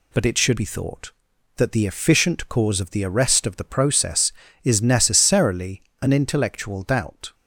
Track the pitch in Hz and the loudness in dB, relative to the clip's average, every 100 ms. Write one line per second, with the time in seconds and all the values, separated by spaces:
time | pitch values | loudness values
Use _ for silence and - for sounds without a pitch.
0 | _ - 120 - - 113 104 - 87 - | _ -2 0 0 0 0 -2 -6 -8 -10
1 | - _ _ _ _ - 117 113 101 - | -18 _ _ _ _ -2 0 0 -2 -2
2 | - 156 180 165 - 123 107 98 95 104 | 2 4 2 -4 -4 -2 0 -2 -4 -4
3 | 95 98 139 - 110 - - - 143 - | -2 0 2 2 0 -8 -6 0 0 0
4 | 90 - - - - _ 135 104 120 123 | -2 -2 -4 -6 -20 _ 0 2 2 4
5 | - 110 - 202 131 90 92 95 _ _ | 4 4 4 4 2 0 -8 -12 _ _
6 | 135 139 135 147 110 - - 98 95 131 | 0 2 2 -2 -2 -4 -10 -8 -2 -2
7 | 78 _ - _ | -2 _ -20 _